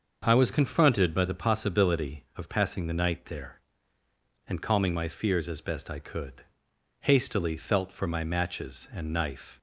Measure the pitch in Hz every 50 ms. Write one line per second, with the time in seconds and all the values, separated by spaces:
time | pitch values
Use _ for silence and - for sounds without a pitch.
0 | _ _ _ _ - 117 113 127 131 123 - - 139 - - - 160 143 117 104
1 | 92 82 80 92 92 87 92 - - 117 110 - - 104 87 101 98 90 85 78
2 | 76 71 71 - _ _ _ - - - - 107 98 - - 98 85 82 82 82
3 | 87 87 85 - _ - 82 73 67 65 - _ _ _ _ _ _ _ _ _
4 | _ _ _ _ _ _ _ _ _ - 95 82 - - 113 101 98 92 85 85
5 | 82 80 - - - 104 92 87 78 - - 73 - - 80 73 - - 76 73
6 | - - - 85 73 69 - - - _ _ _ _ _ _ _ _ _ _ _
7 | - - 143 131 - - - 104 85 85 82 78 - - 110 95 95 - - -
8 | 98 85 82 82 80 80 87 90 87 87 - - 78 67 69 - - - - 92
9 | 80 78 80 85 80 73 65 - - - - _